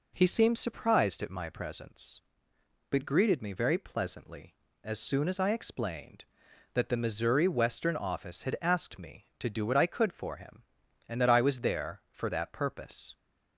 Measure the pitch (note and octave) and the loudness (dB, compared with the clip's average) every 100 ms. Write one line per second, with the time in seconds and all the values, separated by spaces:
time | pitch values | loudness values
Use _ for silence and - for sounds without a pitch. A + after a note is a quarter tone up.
0 | _ - F3+ - A3+ A#3 A#3+ - A3+ G#3 | _ 2 4 6 6 4 -2 -2 2 4
1 | G#2 - F#2+ F#2 E2 - E2 - - - | 4 0 -6 -6 -8 -6 -8 -8 -10 -12
2 | - - _ _ _ _ _ _ _ C#3 | -12 -14 _ _ _ _ _ _ _ -2
3 | D3+ D3 A3+ D3 G#2 F#2+ A#2+ F3 - - | 2 2 4 2 -2 -2 0 0 -4 -2
4 | - - - D2+ - _ _ _ G#2+ A2 | -2 -4 -8 -16 -16 _ _ _ -6 -2
5 | - C#3 D#3 F#3 F#3+ A3+ - - G#2 D#2+ | 0 2 0 0 0 0 -4 -4 -4 -4
6 | - - - _ _ - _ B2 A#2 A#2+ | -12 -20 -20 _ _ -20 _ -4 -2 -2
7 | A#2 G#2 A#2 C3+ F3+ C3+ A#2 - E3+ E3 | -2 0 2 4 2 2 2 2 -2 -2
8 | F#2+ F2+ F#2+ - - - E3 F3+ - - | -4 -4 -4 -4 -2 -2 0 0 -2 -8
9 | D#2+ - _ _ A#2+ G#2+ G#2+ B2+ F3 - | -14 -16 _ _ -4 -2 2 2 2 0
10 | G#3+ - F2 D2+ - - _ _ _ _ | -2 0 -8 -8 -14 -18 _ _ _ _
11 | - A#2 B2 A#2+ C3 C3 A#2 E2+ D2 G#2 | -8 0 4 6 4 2 -2 -2 -4 -8
12 | _ - G#2+ E2 E2 - C#3+ - - - | _ -6 -4 -2 -4 -4 -4 -4 -12 -12
13 | - - _ _ _ | -12 -18 _ _ _